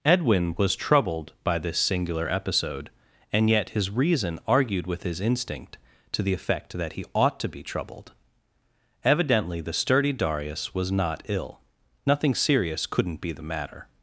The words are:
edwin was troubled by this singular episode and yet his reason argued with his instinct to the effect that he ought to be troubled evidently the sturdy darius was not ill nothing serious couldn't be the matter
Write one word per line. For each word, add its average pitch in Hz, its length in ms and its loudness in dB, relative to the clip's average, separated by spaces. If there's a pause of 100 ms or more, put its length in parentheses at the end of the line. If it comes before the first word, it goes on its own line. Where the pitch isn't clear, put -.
edwin 113 540 4
was 98 180 2
troubled 92 580 2 (100)
by 85 160 0
this 82 180 -4
singular 85 520 0
episode 78 600 -2 (420)
and 110 180 4
yet 110 200 2
his 95 200 0
reason 110 580 0
argued 110 400 2
with 87 160 -4
his 87 180 -2
instinct 95 560 -2 (340)
to - 100 -2
the 98 120 2
effect 87 400 -2
that 85 200 -4
he 92 220 -8
ought 127 280 2
to 104 80 -4
be 73 120 -10
troubled - 520 -10 (920)
evidently 123 560 2
the 80 120 -4
sturdy 139 400 2
darius 76 600 -4
was 92 180 -2
not 87 360 0
ill 90 320 -4 (480)
nothing 143 260 2
serious 95 540 0
couldn't 87 340 -2
be 82 120 -6
the 73 100 -10
matter 78 460 -8 (140)